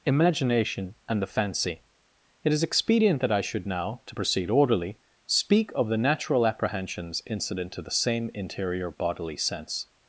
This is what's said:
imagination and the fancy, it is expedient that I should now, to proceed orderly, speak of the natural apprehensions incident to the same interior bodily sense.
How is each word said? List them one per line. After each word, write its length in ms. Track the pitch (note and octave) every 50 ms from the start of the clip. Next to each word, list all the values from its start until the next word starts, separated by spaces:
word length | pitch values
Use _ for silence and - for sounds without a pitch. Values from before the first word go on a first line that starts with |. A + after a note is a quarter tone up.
| _
imagination 880 | D3 C3+ C#3+ E3 F3+ D#3+ - C#3 B2 A#2+ A#2 A2 - - - F#2+ F#2 G#2+ _ _
and 140 | - A#2 G#2
the 60 | G2
fancy, 560 | - - A#2+ G#2 G2+ F2+ - - F#2 D#2+ - _ _ _ _ _ _ _ _ _ _ _ _ _
it 80 | D3+
is 120 | D3+ D3 E3
expedient 580 | D#3+ - - - - A3+ A#3 A3 G#3 E3 B2+
that 100 | - -
I 100 | G#2+ G2+
should 260 | G2+ - - G#2+ F#2
now, 340 | G2+ F#2+ F2+ E2+ G2 B2 - _
to 100 | - -
proceed 340 | - G2 - - G2 F2+
orderly, 520 | F2 A2 C#3 C#3+ B2 A#2 A2+ - - G#2 _ _ _ _ _ _
speak 460 | - - - - _ G3+ A3 A3 - -
of 160 | C#3 A#2+ G#2+
the 80 | A2
natural 480 | A2 A#2 C3+ D3+ D3 - - D3 B2 A#2
apprehensions 760 | A2+ G#2+ - - G2 - F#2+ F#2+ F2+ - - F2 E2+ E2 - -
incident 460 | - A2+ G2+ - - G2+ F#2 F2+ F2+ -
to 80 | -
the 100 | D#2+ -
same 380 | - - - B2 A#2 A#2 A#2 A2+ -
interior 580 | G#2 F#2+ F2+ - - F#2+ F2+ F2+ F#2 F2+ F2
bodily 480 | D#2+ - F#2 E2+ F2 - E2+ D#2+ D#2
sense. 500 | - - - G2+ D#2+ D#2 - - - - _ _ _ _